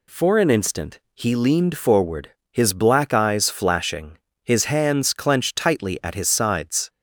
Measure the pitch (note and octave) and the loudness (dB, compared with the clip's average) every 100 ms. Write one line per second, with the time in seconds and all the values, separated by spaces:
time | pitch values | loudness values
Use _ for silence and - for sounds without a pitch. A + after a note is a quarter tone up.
0 | _ - E3+ A3 F3+ A2 - - D#2 - | _ -2 0 2 4 2 0 -6 -10 -12
1 | _ - A#2+ A#2+ B2 D#3+ F3 D3+ - G2+ | _ -6 -4 0 2 2 0 0 4 4
2 | F2 D#2+ - _ _ - A2+ F#2 A2 C3+ | 2 -6 -12 _ _ 0 0 2 4 4
3 | C#3+ A2+ G#2+ G#2 - - F#2 F2 - D#2+ | 2 0 2 0 -2 -2 0 0 -4 -8
4 | D#2 D#2 _ _ - A#2 - D3+ D3+ C#3+ | -12 -20 _ _ 0 0 2 0 0 0
5 | C3 - D3 C3+ - - E3+ D#3+ G2 F2 | -2 -2 0 0 0 -2 -2 -2 -4 -6
6 | E2+ G2 E2 - A2 F2+ D#2 - - _ | -8 -6 -4 -2 -2 -2 -4 -8 -8 _